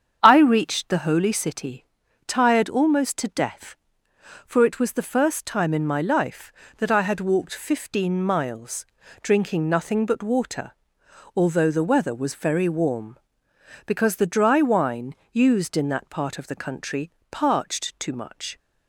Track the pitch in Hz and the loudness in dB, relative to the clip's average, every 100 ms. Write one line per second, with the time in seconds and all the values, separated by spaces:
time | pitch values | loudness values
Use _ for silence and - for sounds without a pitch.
0 | _ _ 220 277 285 226 - - - 180 | _ _ 6 8 6 4 2 -6 -4 -4
1 | 156 160 202 214 160 - 135 127 _ _ | 0 0 0 -2 -6 -6 -12 -12 _ _
2 | _ _ - 247 240 233 214 254 311 285 | _ _ -6 2 4 4 2 2 2 2
3 | 269 - 226 - 123 - - - _ _ | 0 -4 -6 -4 -6 -6 -20 -20 _ _
4 | _ _ - - _ 247 233 - 240 - | _ _ -20 -20 _ 2 2 2 -4 -4
5 | - 247 302 - - 214 165 156 151 143 | -2 0 0 -2 -6 -2 0 0 0 -2
6 | 180 302 151 - - _ - _ 220 214 | 0 0 -2 -8 -20 _ -20 _ 0 2
7 | 190 196 190 190 - - - 302 - 208 | 2 -2 0 0 -2 -14 -4 -4 -2 -2
8 | 185 185 190 185 131 113 117 - - _ | 0 0 0 0 -2 -8 -12 -14 -14 _
9 | - - - 208 196 175 156 165 - 214 | -20 -14 0 0 2 -2 0 0 0 -2
10 | 220 220 208 254 240 - - _ _ _ | 0 -2 0 -2 -2 -10 -12 _ _ _
11 | _ - - - 175 170 160 156 165 277 | _ -20 -8 0 2 2 2 2 2 0
12 | 165 120 135 - 165 160 180 160 160 120 | 0 -4 -6 -4 -2 0 0 0 -2 -2
13 | 110 120 _ _ _ _ - - - 208 | -10 -18 _ _ _ _ -20 -20 -6 -2
14 | 220 - 190 214 214 285 277 208 135 120 | -2 0 -2 2 4 4 4 2 0 -4
15 | 123 - _ 226 262 226 175 160 143 135 | -10 -14 _ 2 4 2 0 -2 0 -2
16 | - - 139 - 135 135 - 131 - 139 | -6 -6 -6 -6 -12 -10 -10 -10 -8 -8
17 | 156 _ _ - 294 180 - - - _ | -8 _ _ -2 0 0 -2 -8 -10 _
18 | - 123 110 - - - _ _ | -10 -8 -12 -12 -14 -14 _ _